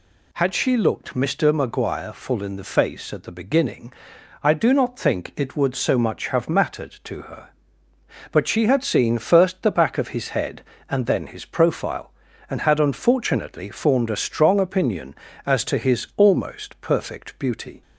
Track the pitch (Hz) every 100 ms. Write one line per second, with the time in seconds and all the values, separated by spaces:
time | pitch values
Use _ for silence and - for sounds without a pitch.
0 | _ _ _ - 185 - 262 247 175 101
1 | - 127 139 - 151 156 127 127 107 78
2 | 92 - - 117 98 98 95 - 101 78
3 | - 98 - 87 92 160 131 - 120 -
4 | - - - - 147 156 233 277 254 -
5 | 147 92 - - 135 - 139 - - 127
6 | 117 - - 127 - 180 - - 71 -
7 | - 80 - - - _ _ _ _ _
8 | _ - - 156 151 220 220 269 - 147
9 | 117 117 - 170 180 - 214 180 151 -
10 | 123 123 - 113 76 - - - - 135
11 | 120 107 76 92 - - 170 - 85 65
12 | - _ _ _ - 131 156 151 147 -
13 | - 254 - 123 76 - 98 - 151 131
14 | 113 104 - - 160 202 185 190 143 85
15 | 65 - - - - 131 - 127 127 117
16 | - - 208 160 78 - - - - 135
17 | - 85 - - 131 110 - - _